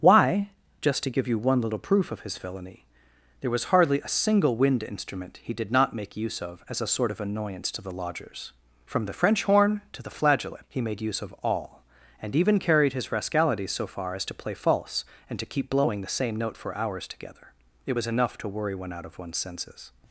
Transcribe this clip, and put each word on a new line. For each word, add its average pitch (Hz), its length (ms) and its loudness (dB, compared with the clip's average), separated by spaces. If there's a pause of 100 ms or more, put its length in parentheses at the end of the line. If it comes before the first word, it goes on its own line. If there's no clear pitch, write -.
Why, 185 480 6 (320)
just - 220 0
to 135 80 -2
give 123 160 0
you 117 100 2
one 127 240 2
little 110 180 -2
proof 196 320 2
of 107 100 -8
his - 140 -8
villainy, 92 520 -10 (540)
there 127 100 -2
was 117 140 0
hardly 147 360 4
a - 80 -8
single 170 480 2
wind 131 260 4
instrument 95 640 -10
he 123 100 -4
did 107 200 -4
not 131 220 4
make 104 200 -8
use 107 260 -4
of 90 280 -10
as 127 120 -4
a 110 60 -2
sort 117 240 0
of 101 80 -6
annoyance 101 540 -6
to - 80 -10
the 95 100 -8
lodgers; - 640 -8 (320)
from 113 220 -2
the - 120 -8
French 208 240 4
horn 202 380 4 (100)
to - 100 -12
the - 120 -12
flageolet, - 560 2
he 131 120 -2
made 110 200 -2
use 107 200 -4
of 92 220 -10
all, 92 400 -2 (380)
and 104 120 -6
even 180 260 4
carried 151 340 4
his 131 180 -4
rascality 117 560 0
so 107 200 -4
far 92 280 -6
as 98 80 -6
to - 160 -8
play 107 140 -6
false - 500 0 (260)
and 117 80 -4
to 107 80 -4
keep - 240 -4
blowing 127 320 2
the 95 60 -6
same 113 300 -2
note 113 180 -2
for - 220 -8
hours 101 280 -4
together; - 480 -16 (320)
it 127 120 0
was 117 100 0
enough 117 320 0
to 107 120 -6
worry 104 260 -2
one 92 180 -8
out 85 140 -8
of 82 100 -14
one's 85 220 -8
senses. - 540 -10 (180)